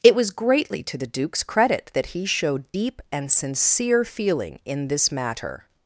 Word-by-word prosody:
It 470 +1 +11
was 235 -5 +1
greatly 260 - +1
to 145 - -7
the 135 -1 -6
Duke's 130 +6 -3
credit 230 +4 +2
that - - -2
he 175 +1 -7
showed 145 -8 -1
deep 230 +7 -5
and 140 -1 -5
sincere 235 - +4
feeling 200 -8 -3
in 140 +1 -6
this 145 +2 +3
matter. 125 -5 -6
170 Hz, 175 wpm, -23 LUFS, -, -, It